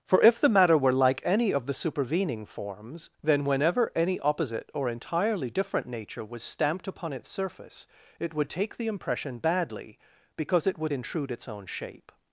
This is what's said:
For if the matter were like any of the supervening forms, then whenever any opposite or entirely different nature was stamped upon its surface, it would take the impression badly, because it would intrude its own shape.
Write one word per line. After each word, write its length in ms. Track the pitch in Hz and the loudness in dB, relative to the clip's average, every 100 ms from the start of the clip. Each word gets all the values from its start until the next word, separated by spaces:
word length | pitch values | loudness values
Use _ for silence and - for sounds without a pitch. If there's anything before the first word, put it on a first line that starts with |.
For 160 | _ 180 | _ 8
if 180 | 220 - | 8 6
the 80 | 285 | 4
matter 280 | 202 175 156 | 6 6 6
were 140 | 131 | 6
like 300 | 131 131 131 | 6 4 4
any 300 | 175 214 233 | 0 2 2
of 120 | 139 | 0
the 80 | 123 | -2
supervening 720 | 139 160 147 123 165 185 110 | -4 -2 -2 -2 0 -2 -4
forms, 640 | 104 - 101 98 110 160 - _ | -8 -8 -8 -8 -12 -12 -14 _
then 220 | 151 147 | 2 2
whenever 460 | 139 135 151 196 - | 2 2 2 2 0
any 240 | 165 170 185 | 0 0 0
opposite 500 | 147 151 127 110 - | 0 0 -2 -4 -6
or 160 | 147 131 | -2 -2
entirely 600 | 120 - 170 214 208 127 | -4 -4 0 0 -2 -2
different 380 | 185 190 170 123 | -4 -2 -4 -4
nature 380 | 120 107 - | -8 -8 -10
was 180 | 107 117 | -10 -8
stamped 440 | - - 151 185 - | -10 -2 0 0 -8
upon 260 | - 165 | -8 -8
its 180 | 135 - | -6 -8
surface, 560 | - 190 - 101 - - _ - _ | -6 -6 -8 -18 -18 -20 _ -20 _
it 140 | 170 | -6
would 160 | 156 143 | -2 -2
take 280 | - 214 - | -2 -4 -2
the 100 | 220 | -4
impression 500 | 208 - 123 143 120 | -4 -4 -4 -4 -2
badly, 600 | 160 180 151 104 117 - _ _ _ | 0 0 -2 -6 -12 -18 _ _ _
because 320 | - 151 180 190 | -8 0 2 2
it 100 | 175 | -2
would 160 | 156 | -2
intrude 400 | 139 120 165 135 | -2 -4 -4 -4
its 160 | 120 - | -6 -8
own 180 | 104 95 | -10 -10
shape. 440 | - 101 101 - _ _ | -8 -10 -12 -20 _ _